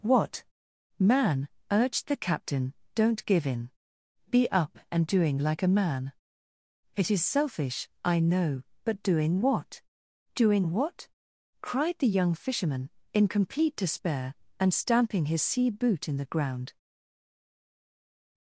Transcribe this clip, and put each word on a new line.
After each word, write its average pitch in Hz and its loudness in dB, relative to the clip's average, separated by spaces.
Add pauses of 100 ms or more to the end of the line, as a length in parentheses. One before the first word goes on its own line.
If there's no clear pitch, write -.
"What, 208 0 (540)
man," 185 2 (240)
urged 233 0
the 285 -2
captain, 139 -4 (220)
"don't 226 0
give 170 2
in! 123 -4 (600)
Be 247 2
up 170 -2 (120)
and 165 0
doing 160 2
like 151 0
a 180 2
man!" 156 0 (800)
"It 196 0
is 196 0
selfish, 247 -4 (140)
I 175 2
know, 165 0 (200)
but 214 -4
doing 170 2
what, 233 -2 (540)
doing 202 2
what?" 254 -4 (540)
cried 311 -2
the 262 2
young 185 2
fisherman, 147 -4 (220)
in 208 4
complete 285 0
despair, 139 -4 (240)
and 190 2
stamping 226 0
his 160 -2
sea 247 0
boot 214 -2
in 143 -2
the 139 -4
ground. 131 -4 (1800)